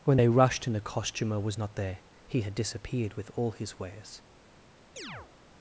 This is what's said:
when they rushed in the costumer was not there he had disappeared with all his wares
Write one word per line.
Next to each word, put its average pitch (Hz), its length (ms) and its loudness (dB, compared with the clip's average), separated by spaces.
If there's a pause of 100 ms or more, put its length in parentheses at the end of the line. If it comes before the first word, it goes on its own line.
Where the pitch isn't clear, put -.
when 139 140 6
they 120 140 8
rushed 123 360 6
in 123 60 0
the 107 80 0
costumer 110 600 -2
was 104 160 -2
not 107 180 -6
there 95 280 -6 (220)
he 123 180 -2
had 101 120 -6
disappeared 117 600 -4
with 98 160 -8
all 120 200 -2
his - 280 -10
wares 101 440 -12 (1400)